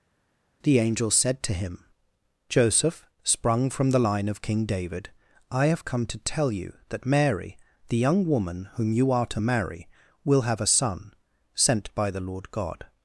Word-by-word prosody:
The 145 -4 +5
angel 115 0 +1
said 125 +5 +4
to 110 - -1
him: 90 0 -8 0.6
"Joseph, 130 - +3 0.2
sprung 120 +3 +2
from 135 +1 0
the 125 -2 +4
line 105 -1 0
of 105 0 -7
king 110 0 -2
David, 90 -4 -6 0.4
I 130 +3 +2
have 165 +1 0
come 120 -2 -3
to 110 +2 -8
tell 140 +4 -1
you, 95 -3 -8
that 115 +2 -9
Mary, 145 0 +1 0.3
the - - -1
young 155 +11 +2
woman 95 - -2
whom 110 -3 -1
you 130 +3 +2
are 120 -1 +1
to 110 - -6
marry, 115 -1 -2 0.4
will 140 -1 +4
have 115 -2 -2
a 100 - +5
son, - - +2 0.4
sent 105 -4 +3
by 105 -1 -1
the 95 0 -7
Lord 95 +2 -10
God. - - -7
115 Hz, 175 wpm, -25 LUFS, 105-130 Hz, 0.6 s, The